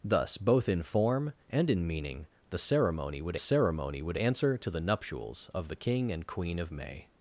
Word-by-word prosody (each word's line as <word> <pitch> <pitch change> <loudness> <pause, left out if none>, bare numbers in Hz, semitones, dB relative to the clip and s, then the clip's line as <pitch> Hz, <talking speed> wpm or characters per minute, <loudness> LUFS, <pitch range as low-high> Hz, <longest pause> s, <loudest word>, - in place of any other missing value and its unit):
Thus - - +2
both 120 +4 +4
in 90 -4 +1
form 120 - +2 0.2
and 155 +7 +2
in 90 -8 +2
meaning 75 -5 -5 0.2
the - - -4
ceremony 70 -3 +1
would 85 +1 -4
ceremony 80 - +1
would 85 +1 -3
answer 125 +3 +3
to - - -5
the 80 -1 -4
nuptials 105 +5 -3
of 90 -4 -4
the 80 - -7
King 120 -1 0
and 80 0 -6
Queen 85 -2 -4
of 85 -2 -5
May. 70 -2 -10
85 Hz, 190 wpm, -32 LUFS, 80-120 Hz, 0.2 s, both